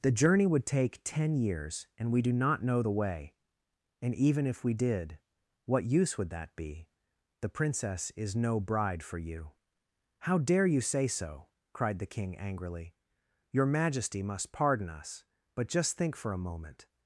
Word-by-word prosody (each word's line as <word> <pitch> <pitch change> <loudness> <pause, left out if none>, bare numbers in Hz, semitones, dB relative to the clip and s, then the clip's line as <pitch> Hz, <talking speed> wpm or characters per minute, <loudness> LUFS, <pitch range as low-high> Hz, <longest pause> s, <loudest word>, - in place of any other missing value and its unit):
"The 135 - +4
journey 175 - +7
would 145 -8 +3
take 125 0 0
ten 155 +1 0
years, 85 - -2
and 115 +1 -2
we 120 0 +4
do 125 - +3
not 130 +5 +2
know 120 -1 +3
the 110 -3 +1
way. 95 -8 -3 0.7
And 120 -1 -1
even 145 +3 +4
if 125 - -4
we 120 -2 +2
did, 100 -10 -1 0.5
what 130 0 +2
use 160 +6 +3
would 95 -5 -2
that 85 -1 -10
be? 80 0 -11 0.5
The - - -3
princess 115 - -2
is 105 -1 -6
no 115 -1 +1
bride 100 -4 -1
for 85 - -9
you." 80 -2 -10 0.7
"How 185 +2 +2
dare 180 +5 +5
you 145 -7 +4
say 135 +3 +2
so?" 90 -9 -5 0.2
cried 105 -3 -1
the 95 +1 -8
king 95 -5 -6
angrily. 90 -3 -8 0.6
"Your 135 +1 +4
Majesty 140 - +1
must 100 -2 -5
pardon 135 - +2
us; 75 -2 -12 0.3
but 120 -2 -2
just 170 +4 +1
think 165 -5 -1
for 110 - -5
a 90 -2 -5
moment. 80 -3 -11
115 Hz, 175 wpm, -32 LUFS, 90-135 Hz, 0.7 s, journey